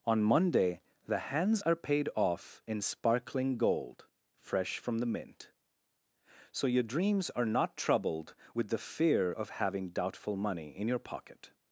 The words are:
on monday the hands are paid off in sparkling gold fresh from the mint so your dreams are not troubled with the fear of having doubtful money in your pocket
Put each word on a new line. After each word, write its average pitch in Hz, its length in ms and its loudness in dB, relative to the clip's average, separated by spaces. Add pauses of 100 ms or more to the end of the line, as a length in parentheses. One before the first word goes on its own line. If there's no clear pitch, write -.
on 110 160 2
monday 110 600 4 (260)
the 107 120 0
hands 196 440 0
are 165 160 2
paid 147 380 0
off 92 520 0
in 107 140 -2
sparkling 123 760 0
gold 87 500 0 (280)
fresh - 440 -2
from 117 200 -2
the 120 80 -2
mint 85 440 -8 (1000)
so - 160 -2
your 123 160 4
dreams 180 480 0
are 120 140 0
not 127 320 0
troubled 92 580 0 (200)
with 117 140 0
the 110 100 0
fear 110 540 0
of 98 220 -6
having 98 380 -2
doubtful 92 460 -4
money 87 420 -4
in 104 100 -4
your 123 120 0
pocket - 520 -12 (220)